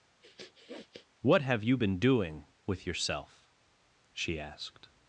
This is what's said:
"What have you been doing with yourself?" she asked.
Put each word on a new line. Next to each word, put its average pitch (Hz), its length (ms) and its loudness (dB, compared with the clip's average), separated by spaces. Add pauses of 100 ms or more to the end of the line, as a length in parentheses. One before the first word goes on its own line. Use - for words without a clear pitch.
(1200)
"What 151 200 6
have 127 200 0
you 123 160 2
been 98 220 2
doing 87 480 2 (180)
with 95 220 -4
yourself?" - 640 -8 (580)
she - 260 -6
asked. - 520 -14 (200)